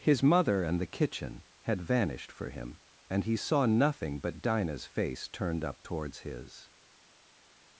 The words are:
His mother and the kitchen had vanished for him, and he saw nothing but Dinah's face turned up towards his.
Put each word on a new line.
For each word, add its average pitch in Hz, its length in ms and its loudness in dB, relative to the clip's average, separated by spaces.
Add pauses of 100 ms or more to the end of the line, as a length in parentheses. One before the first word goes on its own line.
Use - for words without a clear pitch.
His 143 220 4
mother 135 400 6
and 85 180 2
the 90 60 -2
kitchen 65 560 -4 (180)
had 104 180 0
vanished 85 520 -2
for - 180 -10
him, 62 320 -10 (260)
and 98 160 0
he 113 120 0
saw 139 320 0
nothing 110 520 2
but 80 220 -6
Dinah's 101 460 -2
face 73 400 -4
turned 82 360 -2
up 73 220 -8
towards 78 360 -6
his. 62 500 -12 (1120)